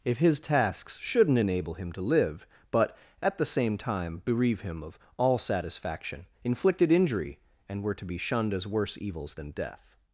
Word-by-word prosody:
If 125 -2 0
his 160 -3 +5
tasks 150 -2 +1
shouldn't 225 - +4
enable 90 -6 0
him 90 -1 -8
to - - -9
live, - - +2 0.2
but, - - +3 0.2
at - - +1
the - - +1
same 110 -4 +1
time, 85 -4 -4
bereave 120 -4 +2
him 80 -6 -7
of 80 - -14 0.2
all 125 0 +4
satisfaction, 95 -4 -4 0.2
inflicted 170 +8 +3
injury, 120 - +3 0.3
and 100 +1 -6
were 105 -1 0
to 100 - -12
be 90 -1 -6
shunned 110 +2 -1
as 95 -1 -3
worse 105 0 -1
evils 80 -7 -6
than 75 -2 -11
death. - - -9
105 Hz, 180 wpm, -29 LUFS, 90-125 Hz, 0.3 s, his